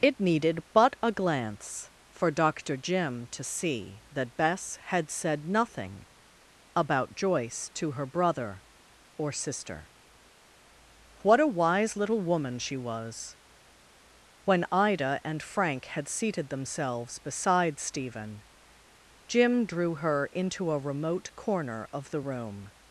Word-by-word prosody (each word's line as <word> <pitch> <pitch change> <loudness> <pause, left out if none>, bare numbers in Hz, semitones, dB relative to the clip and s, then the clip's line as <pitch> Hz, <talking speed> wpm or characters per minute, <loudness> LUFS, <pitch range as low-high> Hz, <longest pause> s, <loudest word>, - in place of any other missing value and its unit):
It 270 -1 +6
needed 165 -3 +3
but 245 +6 +8
a 230 - +4
glance 150 - -3 0.2
for 170 - +1
Doctor 155 -1 +1
Jim 135 -5 -1
to 140 - -8
see 110 - -3
that 130 -4 -4
Bess 165 +3 +1
had 170 -6 -1
said 150 -3 -1
nothing 180 - -1 0.7
about - - +2
Joyce 125 -12 -1
to 160 -3 -3
her 145 -1 -5
brother 130 - 0 0.5
or 150 -2 -3
sister. - - -6 1.3
What 225 +7 +8
a 305 - +6
wise 200 +1 +3
little 210 +2 +1
woman 155 -9 -1
she 135 +3 -3
was! 115 -2 -7 1.1
When 185 -3 +5
Ida 180 -8 +3
and 155 -1 -4
Frank 155 -12 -1
had 150 -2 -5
seated 180 - -2
themselves 130 -3 -4
beside 170 +1 +2
Stephen, 110 -6 -6 0.8
Jim 240 0 +5
drew 170 -3 -1
her 145 -2 +1
into 185 -1 -2
a 150 - +1
remote 150 +6 -3
corner 135 - -3
of 140 0 -8
the 155 - -2
room. 115 -8 -8
155 Hz, 125 wpm, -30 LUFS, 130-185 Hz, 1.3 s, but